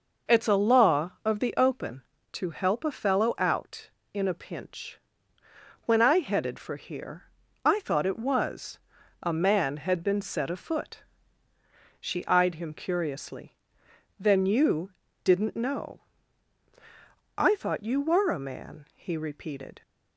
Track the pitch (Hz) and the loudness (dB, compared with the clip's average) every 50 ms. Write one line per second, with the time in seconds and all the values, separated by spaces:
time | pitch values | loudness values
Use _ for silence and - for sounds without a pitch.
0 | _ _ _ _ _ - 240 226 - 226 208 196 202 220 247 254 226 180 151 143 | _ _ _ _ _ 2 2 4 4 2 2 4 4 4 6 6 6 6 6 2
1 | 160 185 - _ _ 220 214 208 254 240 - - 254 262 262 _ - - 120 135 | 0 -2 -8 _ _ -2 0 0 -2 0 2 4 4 4 2 _ -8 -8 -8 -10
2 | _ _ _ _ _ _ - - 196 170 - - 185 185 208 247 - 302 - - | _ _ _ _ _ _ -8 -6 -6 -6 -4 0 0 0 0 0 -2 -6 -6 -2
3 | - 202 190 196 214 233 - - 185 170 131 85 - _ - - - - _ _ | 0 0 2 2 2 0 0 0 0 0 0 -2 -2 _ -18 -18 -18 -20 _ _
4 | _ _ - 202 196 190 175 _ - - 175 135 - - - - - - - _ | _ _ -4 -2 -2 -2 -2 _ -8 -10 -10 -10 -10 -12 -14 -14 -14 -16 -16 _
5 | _ _ _ _ _ _ _ _ _ - - - - - - _ _ - 226 220 | _ _ _ _ _ _ _ _ _ -20 -20 -20 -20 -20 -20 _ _ 0 2 4
6 | 226 254 311 370 277 196 202 175 131 127 127 - - - 147 139 - - 160 131 | 4 4 4 2 2 0 -2 0 0 -2 -6 -6 -10 -10 -10 -10 -10 -10 -10 -10
7 | - - 147 175 - _ _ _ _ _ _ _ _ 294 370 427 - - 180 147 | -8 -10 -12 -14 -16 _ _ _ _ _ _ _ _ 0 0 0 0 0 0 0
8 | 151 190 - - 220 262 277 233 151 - - - - - - _ _ _ _ - | 0 0 -2 -2 -2 -2 0 0 0 -2 -6 -10 -14 -16 -16 _ _ _ _ -20
9 | - _ _ _ - 175 160 160 175 196 214 202 156 135 143 147 - 185 185 170 | -20 _ _ _ -4 -4 -2 2 2 2 2 2 0 0 -4 -4 -2 -2 -2 0
10 | 170 202 202 208 196 - - 165 139 147 175 185 - - 320 294 - - - - | 0 -2 -2 -2 -4 -4 -4 -4 -4 -4 -6 -8 -6 -4 -4 -4 -4 -6 -16 -20
11 | - _ _ _ _ _ _ _ _ _ _ _ _ _ _ _ _ _ _ _ | -20 _ _ _ _ _ _ _ _ _ _ _ _ _ _ _ _ _ _ _
12 | - - - 180 - - 180 180 180 180 165 156 170 156 151 - - - 180 175 | -10 -6 -6 -6 0 2 4 4 4 4 0 -4 -10 -10 -10 -8 -6 -4 -2 -2
13 | 170 151 135 - - - - 123 - - _ _ _ _ _ _ _ _ - _ | -2 -2 -4 -6 -10 -12 -12 -12 -14 -16 _ _ _ _ _ _ _ _ -20 _
14 | _ _ _ _ 190 214 202 190 190 190 208 254 302 269 165 151 180 196 _ _ | _ _ _ _ 2 4 4 4 4 4 4 4 4 2 2 0 -2 -8 _ _
15 | _ _ _ _ _ 190 180 175 214 220 - 233 233 262 285 226 - - - - | _ _ _ _ _ 4 4 4 4 -2 -2 -4 -4 -4 -4 -6 -8 -10 -12 -18
16 | _ _ _ _ _ _ _ _ _ _ _ _ _ _ _ - - - - - | _ _ _ _ _ _ _ _ _ _ _ _ _ _ _ -20 -20 -20 -20 -20
17 | - _ _ _ _ _ _ - 220 330 415 - - - 160 - 202 214 254 277 | -20 _ _ _ _ _ _ 0 2 2 2 2 0 -4 -4 -4 -2 -2 -2 -2
18 | 285 311 330 381 415 359 202 139 135 135 127 - - - - 151 143 _ _ _ | 0 2 0 2 2 0 -2 -4 -4 -8 -8 -10 -10 -12 -14 -16 -18 _ _ _
19 | - - 165 160 156 156 147 - - 160 143 135 - - - - _ _ _ _ | -8 -6 -4 -4 -4 -6 -8 -8 -8 -8 -8 -8 -10 -14 -16 -20 _ _ _ _
20 | _ _ _ | _ _ _